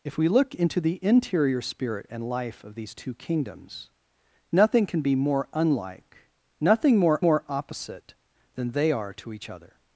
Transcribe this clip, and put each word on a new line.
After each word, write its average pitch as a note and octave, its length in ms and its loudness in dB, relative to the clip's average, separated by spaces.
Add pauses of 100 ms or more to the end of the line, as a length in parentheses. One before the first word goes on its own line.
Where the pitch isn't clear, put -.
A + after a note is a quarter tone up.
If - 140 -6
we D#3+ 100 2
look B3 280 2
into F3 260 0
the E3 220 0
interior E3 580 2
spirit A2+ 480 -6
and A#2 180 -8
life B2 360 -6
of G#2 120 -16
these A2 200 -10
two - 180 -10
kingdoms, A#2 760 -6 (600)
nothing G#3 340 4
can E3+ 160 -2
be C#3 140 2
more C3+ 380 0
unlike, B2+ 640 -2 (420)
nothing A3 380 4
more E3+ 260 4
more E3 280 2
opposite, - 640 -10 (400)
than B2 180 -4
they D3 200 2
are G2+ 220 -4
to - 180 -12
each G#2+ 180 -12
other. F2 240 -16 (220)